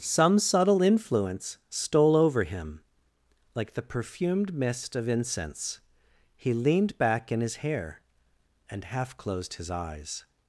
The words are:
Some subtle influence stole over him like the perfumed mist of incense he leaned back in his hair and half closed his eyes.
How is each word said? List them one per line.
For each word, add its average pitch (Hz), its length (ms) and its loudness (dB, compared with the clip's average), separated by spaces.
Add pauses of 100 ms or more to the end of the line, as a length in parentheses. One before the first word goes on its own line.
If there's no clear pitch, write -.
Some 180 360 4
subtle 190 420 4
influence 120 760 0 (100)
stole 156 460 4
over 151 280 4
him 80 380 -8 (720)
like 110 200 -6
the - 80 -4
perfumed 180 720 -4
mist 127 420 -4
of 120 140 -2
incense 113 680 -4 (580)
he 123 160 -2
leaned 165 440 2
back 117 360 0
in 113 80 0
his 113 140 -4
hair 113 440 -6 (720)
and 98 160 -10
half 127 320 -8
closed 92 380 -6
his 87 140 -10
eyes. 80 540 -8 (240)